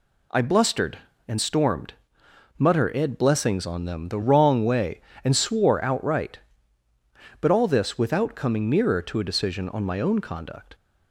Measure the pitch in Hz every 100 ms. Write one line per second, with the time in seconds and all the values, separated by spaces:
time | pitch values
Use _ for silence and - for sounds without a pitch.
0 | _ _ _ 127 123 190 226 - 85 -
1 | - _ - 110 - 156 143 80 - -
2 | _ _ _ - _ - 147 170 110 135
3 | 151 117 131 147 123 95 87 87 85 85
4 | 87 104 113 143 151 127 110 123 90 -
5 | _ - 127 135 - 220 175 92 127 131
6 | 131 151 78 - _ _ _ _ _ _
7 | _ _ - - 151 208 233 127 95 -
8 | 113 170 226 - 127 110 107 160 240 92
9 | - 113 98 - 101 90 92 107 95 92
10 | 151 220 - 82 82 - - - _ _
11 | _